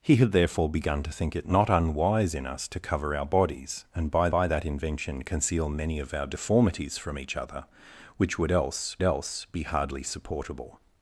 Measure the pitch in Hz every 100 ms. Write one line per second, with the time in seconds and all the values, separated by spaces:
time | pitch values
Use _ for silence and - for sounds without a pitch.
0 | - 127 123 92 85 - 80 80 78 73
1 | 73 - 80 82 80 90 110 90 82 76
2 | 87 110 95 78 65 69 - - - 76
3 | 73 73 71 92 92 65 67 - - 90
4 | 78 85 87 87 90 76 80 71 80 73
5 | - 67 - 80 - 85 76 73 80 76
6 | 67 76 69 76 - 110 110 - 69 -
7 | 85 71 67 - 65 69 - - - -
8 | - - 92 - 80 87 67 - - -
9 | 92 71 - - - 85 76 73 71 69
10 | 65 - - 73 67 71 58 - _ _